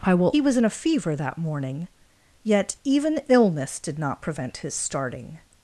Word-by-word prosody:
I 185 - +4
will 180 +6 +4
he 295 - +4
was 280 -3 +3
in 250 - +4
a 220 - +4
fever 230 - -1
that 150 -1 -5
morning, 150 0 -5 0.6
yet 205 -2 +2
even 290 +1 +2
illness 195 - +4
did 160 -3 -7
not 140 -3 -4
prevent 130 -7 -7
his - - -8
starting. 135 +4 -5
175 Hz, 180 wpm, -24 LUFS, -, 0.6 s, I